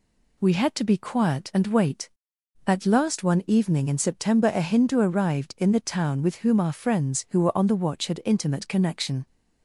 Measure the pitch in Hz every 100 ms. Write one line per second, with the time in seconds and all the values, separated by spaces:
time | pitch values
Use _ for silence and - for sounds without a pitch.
0 | _ _ _ _ 196 175 277 - 220 190
1 | - 247 202 135 - 196 196 226 165 -
2 | - _ _ _ _ _ - 190 196 233
3 | 311 - 180 175 - 220 208 151 139 143
4 | 185 - 190 226 220 196 165 226 247 262
5 | 196 185 185 143 139 - 185 220 - 185
6 | 156 139 165 - 226 220 170 147 247 208
7 | 135 131 - 185 170 190 202 208 175 -
8 | - 170 - 208 151 139 - 190 180 -
9 | - 131 135 _ _ _